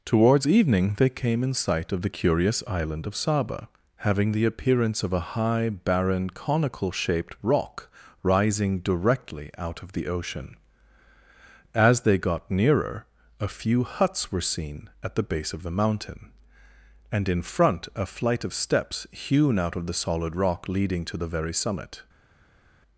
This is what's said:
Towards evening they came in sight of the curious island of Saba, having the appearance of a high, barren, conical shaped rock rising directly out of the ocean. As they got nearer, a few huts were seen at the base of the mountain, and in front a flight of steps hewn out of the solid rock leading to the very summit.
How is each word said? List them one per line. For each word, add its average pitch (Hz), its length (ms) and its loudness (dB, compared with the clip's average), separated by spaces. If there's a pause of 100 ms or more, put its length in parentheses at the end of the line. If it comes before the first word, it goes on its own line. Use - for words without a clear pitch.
Towards 127 420 6
evening 120 480 4
they 131 140 4
came 120 340 -2
in 131 100 -2
sight 85 380 -2
of 92 100 -2
the 98 80 -2
curious 90 580 2
island 78 380 -4
of 104 100 -8
Saba, - 540 -4 (280)
having 101 340 2
the 110 140 2
appearance 113 580 2
of 92 100 0
a 87 220 -2
high, 113 340 0
barren, 92 600 0
conical 143 600 -2
shaped - 520 -2
rock - 460 -2 (340)
rising 98 560 2
directly 90 800 -2
out 85 260 -8
of 90 80 -16
the 82 160 -4
ocean. 85 500 -6 (1160)
As 117 280 6
they 101 160 6
got 87 340 -2
nearer, 98 540 2 (340)
a 104 80 -2
few 120 360 0
huts - 480 -2
were 92 100 0
seen - 480 -6 (120)
at - 140 -8
the 110 80 0
base 80 300 -4
of 85 100 -10
the 87 80 -6
mountain, 104 600 -2 (800)
and 98 180 0
in 87 120 2
front 117 540 0
a 101 100 -4
flight 120 380 -4
of 95 100 -6
steps - 580 -4
hewn 139 460 2
out 87 180 -2
of 87 120 -4
the 87 60 -6
solid 82 420 -2
rock 90 320 0
leading 92 380 0
to - 120 -8
the 85 100 -4
very 82 260 -4
summit. - 500 -6 (960)